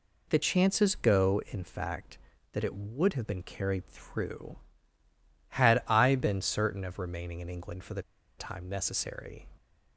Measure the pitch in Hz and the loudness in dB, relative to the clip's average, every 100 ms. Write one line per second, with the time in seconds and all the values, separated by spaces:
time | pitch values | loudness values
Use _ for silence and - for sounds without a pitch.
0 | _ _ _ 156 - 180 196 - 196 - | _ _ _ 0 2 4 4 4 2 4
1 | 117 98 95 101 - 101 90 - 85 82 | 4 6 6 2 -2 -6 -6 -6 -4 -6
2 | - - - _ _ 110 104 95 101 120 | -10 -20 -20 _ _ -4 -2 -4 -8 -2
3 | 190 143 107 98 - - 98 95 - - | 0 0 -4 -6 -8 -4 -2 -2 -4 -20
4 | - - 90 - - - - _ _ _ | -8 -4 -4 -6 -12 -14 -20 _ _ _
5 | _ _ _ _ _ - 123 117 - 110 | _ _ _ _ _ 4 6 6 4 4
6 | 131 135 107 98 - - 107 98 92 87 | 4 2 0 0 -2 0 -2 -2 -8 -6
7 | 90 87 87 85 87 90 90 90 - 95 | -6 -6 -6 -8 -8 -8 -8 -12 -8 -8
8 | - _ _ _ - 90 90 98 - - | -8 _ _ _ -10 -10 -6 -4 -4 -4
9 | - - - - - - _ _ _ | -6 -8 -10 -14 -16 -20 _ _ _